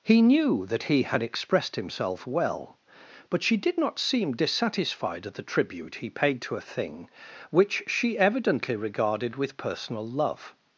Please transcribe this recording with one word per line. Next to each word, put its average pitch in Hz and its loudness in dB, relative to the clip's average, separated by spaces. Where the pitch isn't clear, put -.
He 226 8
knew 233 6
that 110 -2
he 139 4
had 123 0
expressed - -2
himself 92 -4
well, 127 -4
but 170 -2
she 226 2
did 339 0
not 302 0
seem 175 0
dissatisfied 117 -2
at 101 -8
the - -8
tribute - -4
he - -8
paid 143 0
to - -6
a 95 -8
thing - -8
which 196 2
she 233 -2
evidently 196 2
regarded 107 -2
with 135 -4
personal 110 -6
love. 127 -4